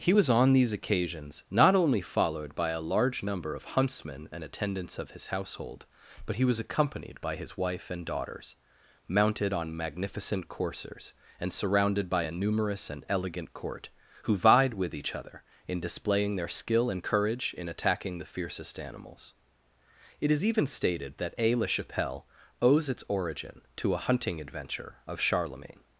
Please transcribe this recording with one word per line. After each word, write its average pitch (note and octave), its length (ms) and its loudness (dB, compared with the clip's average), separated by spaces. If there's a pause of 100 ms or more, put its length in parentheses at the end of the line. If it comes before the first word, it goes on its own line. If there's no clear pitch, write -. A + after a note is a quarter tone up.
He F3+ 120 4
was G3+ 180 6
on B2+ 240 8
these B2 180 6
occasions E2 760 -2
not D3 260 6
only D3 240 4
followed D#2+ 560 -2
by E2+ 140 0
a E2 100 -2
large G2 420 0
number F2+ 320 -2
of - 220 -6
huntsmen D2+ 560 -2
and E2 100 -8
attendants F#2+ 560 -4
of D#2+ 120 -6
his - 160 -8
household, F#2+ 600 -6 (380)
but G2 120 -4
he B2+ 100 2
was A#2+ 120 4
accompanied - 640 -2
by D#2+ 160 -4
his E2 220 -10
wife F2+ 320 -4
and F2 160 -6
daughters, - 500 -6 (520)
mounted G#2 440 4
on E2 240 -2
magnificent F2 720 -4
coursers, - 640 -6 (260)
and F2+ 140 -2
surrounded G2+ 560 2
by F2 140 2
a D#2+ 100 -2
numerous G#2 600 0
and D2+ 180 -6
elegant F2+ 460 -2
court, - 360 -8 (340)
who G#2+ 120 2
vied A#2+ 380 6
with F#2 200 -2
each D2 220 -6
other - 280 -12 (220)
in F2+ 140 -2
displaying G2+ 560 0
their F2 140 -4
skill A#2 400 2
and F#2 120 -2
courage G#2+ 540 0
in F2 140 -6
attacking F2+ 480 -2
the E2+ 80 -8
fiercest - 520 -6
animals. A1 540 -10 (880)
It D3 100 2
is D3+ 140 2
even G#3+ 220 2
stated D2+ 500 -2
that F2 220 -4
Aix A#2 180 4
la G#2+ 120 2
Chapelle - 580 -4 (340)
owes C#3 300 6
its - 180 -4
origin F2 540 -4 (160)
to G2 160 2
a E2+ 100 -4
hunting G2 380 0
adventure C#2+ 680 -10
of E2+ 140 -6
Charlemagne. D2+ 640 -2 (140)